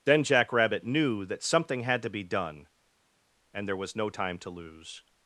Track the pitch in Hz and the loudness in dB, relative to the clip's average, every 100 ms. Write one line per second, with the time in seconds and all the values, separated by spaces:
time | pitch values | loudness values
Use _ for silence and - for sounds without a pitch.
0 | - 151 143 131 117 120 113 104 117 147 | 6 4 6 4 4 4 4 2 -2 0
1 | 143 107 95 107 - 165 165 127 120 123 | 0 -2 -6 -6 2 2 2 -4 -2 -2
2 | 117 104 90 101 82 73 71 _ _ _ | -2 -8 -4 -4 -4 -8 -20 _ _ _
3 | _ _ _ _ _ 101 101 95 95 110 | _ _ _ _ _ -8 -6 -4 -4 -4
4 | 107 104 92 87 95 87 82 80 80 - | -6 -2 -4 -4 -10 -12 -14 -18 -18 -20
5 | _ _ | _ _